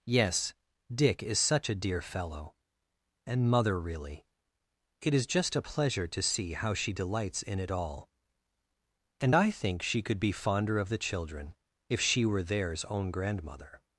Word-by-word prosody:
"Yes; 120 -7 +3 0.4
Dick 135 -1 +3
is 110 -1 +1
such 150 -3 +4
a 110 - 0
dear 95 -2 -2
fellow! 80 -4 -8 0.7
and 125 0 +2
mother 110 -6 +4
really 80 -3 -9 0.8
it 155 - +1
is 130 -4 +3
just 180 -1 +2
a - - +2
pleasure 125 - -1
to 95 - -5
see 90 -2 +1
how 110 +6 -2
she 100 +2 -1
delights 95 +1 -3
in 95 -1 -5
it 95 0 -5
all. 85 -6 -5 1.1
And 135 +3 +5
I 190 +7 +7
think 95 - -3
she 115 - +1
could 105 0 -2
be 105 +1 +2
fonder 105 +3 0
of 100 0 -2
the 110 - -1
children 80 -6 -5 0.3
if - - 0
she 120 - +5
were 100 -4 +1
theirs 90 -4 -2
own 100 -3 -3
grandmother." 95 +2 -6
100 Hz, 165 wpm, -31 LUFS, 90-115 Hz, 1.1 s, I